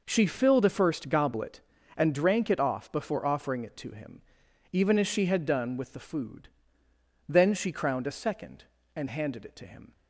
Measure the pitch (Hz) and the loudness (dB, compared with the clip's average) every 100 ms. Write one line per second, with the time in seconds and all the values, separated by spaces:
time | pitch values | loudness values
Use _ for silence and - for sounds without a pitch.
0 | - - 196 - 262 262 196 - 180 160 | 0 2 2 4 4 6 4 4 2 2
1 | 135 156 147 113 - - _ _ _ - | -2 0 0 -2 -8 -10 _ _ _ 0
2 | 160 139 170 220 220 190 139 98 - 147 | 0 4 2 2 2 0 0 -2 -4 -8
3 | - 147 143 143 - 127 113 - - 104 | -4 -2 0 -2 -2 -6 -8 -12 -14 -14
4 | - 82 _ _ _ _ _ 180 196 214 | -16 -20 _ _ _ _ _ 0 2 2
5 | 196 - 185 185 151 139 120 127 131 123 | 2 0 0 0 0 0 0 -4 -8 -10
6 | - 160 110 - - _ _ _ _ _ | -8 -6 -6 -12 -20 _ _ _ _ _
7 | _ _ - 160 190 202 190 - 147 131 | _ _ 2 4 4 2 -4 -2 -2 -2
8 | 127 - 220 190 71 65 - _ _ - | -4 -4 -6 -6 -12 -18 -20 _ _ -8
9 | 135 135 151 117 - - 92 95 - _ | -6 -4 -6 -6 -14 -18 -18 -18 -20 _